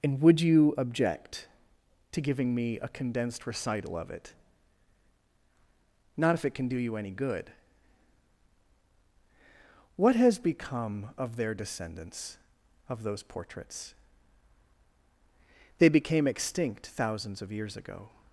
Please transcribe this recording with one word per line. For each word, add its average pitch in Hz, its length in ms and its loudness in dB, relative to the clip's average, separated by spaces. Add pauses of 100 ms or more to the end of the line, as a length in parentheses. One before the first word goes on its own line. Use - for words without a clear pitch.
"And 139 180 0
would 160 200 10
you 156 360 6
object 120 680 -2 (640)
to 170 100 -4
giving 131 340 0
me 117 240 -2
a - 80 -8
condensed 120 580 -6
recital 107 520 -6
of 82 120 -8
it?" - 240 -14 (1800)
"Not 165 180 4
if 165 120 -2
it 139 100 0
can 127 140 -2
do 127 80 -2
you 117 200 -2
any 104 140 -6
good?" 104 420 -6 (2500)
"What 233 180 6
has 233 240 6
become 117 760 -4
of 117 200 -6
their 113 180 -2
descendants 87 840 -10 (520)
of 113 140 -8
those 104 200 -6
portraits?" - 720 -14 (1800)
"They 165 100 10
became 156 380 4
extinct 131 600 -4
thousands 110 540 -4
of 101 100 -10
years 104 260 -8
ago." 98 320 -14 (240)